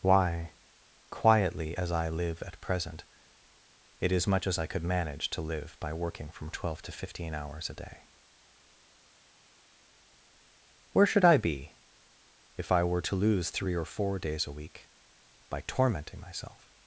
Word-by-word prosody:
Why, 90 -3 +4 0.6
quietly 90 -7 +4
as 90 -2 -2
I 80 -1 0
live 85 0 -3
at - - -12
present, 85 -4 -3 1.0
it 90 - +2
is 90 +1 +3
much 95 -1 +2
as 90 - +2
I 80 - -2
could 90 0 -4
manage 85 -4 -1
to - - -3
live 80 -2 -6
by 75 - -4
working 80 -2 -5
from 80 -1 -10
twelve 80 -2 -5
to - - -9
fifteen 80 -3 -7
hours 75 +2 -5
a - - -11
day. - - -14 2.9
Where 200 - +8
should 205 -2 +4
I 170 -4 +11
be, 75 - -3 0.8
if - - -7
I 90 -1 +5
were 90 0 +1
to 100 - -1
lose 95 -3 +3
three 95 -2 -2
or 85 -1 -1
four 100 +2 -2
days 75 -3 -1
a 70 - -8
week 75 +1 -13 0.6
by - - -4
tormenting 115 - 0
myself? - - -11
85 Hz, 155 wpm, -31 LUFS, 80-95 Hz, 2.9 s, I